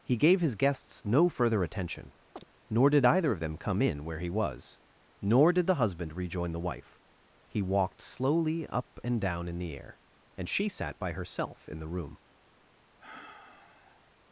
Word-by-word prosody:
He 125 Hz, -, 0 dB
gave 175 Hz, -, +6 dB
his 150 Hz, -9 st, +1 dB
guests 135 Hz, +2 st, 0 dB
no 145 Hz, +12 st, +5 dB
further 115 Hz, -, +2 dB
attention, 90 Hz, -1 st, -6 dB, 0.6 s
nor 125 Hz, +6 st, +6 dB
did 145 Hz, -3 st, +4 dB
either 155 Hz, +1 st, +5 dB
of 85 Hz, -, -5 dB
them 80 Hz, -1 st, -4 dB
come -, -, -1 dB
in 75 Hz, +1 st, 0 dB
where 80 Hz, -1 st, -6 dB
he 90 Hz, 0 st, -4 dB
was, 90 Hz, -, -3 dB, 0.4 s
nor 130 Hz, -, +6 dB
did 180 Hz, -1 st, +2 dB
the 185 Hz, -, +4 dB
husband 90 Hz, -, -2 dB
rejoin 85 Hz, -1 st, -4 dB
the 85 Hz, -, -5 dB
wife. 90 Hz, 0 st, -7 dB, 0.5 s
He 105 Hz, -, -2 dB
walked 95 Hz, 0 st, 0 dB
slowly 155 Hz, +4 st, 0 dB
up 125 Hz, -, -5 dB
and 120 Hz, -2 st, 0 dB
down 85 Hz, -3 st, -2 dB
in 85 Hz, 0 st, -6 dB
the 85 Hz, -5 st, -6 dB
air, -, -, -16 dB, 0.4 s
and -, -, -5 dB
she -, -, +2 dB
sat -, -, -5 dB
by -, -, -3 dB
herself -, -, -5 dB
in 80 Hz, -, -8 dB
the 80 Hz, 0 st, -8 dB
room. 85 Hz, -5 st, -7 dB
100 Hz, 170 wpm, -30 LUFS, 85-140 Hz, 0.6 s, gave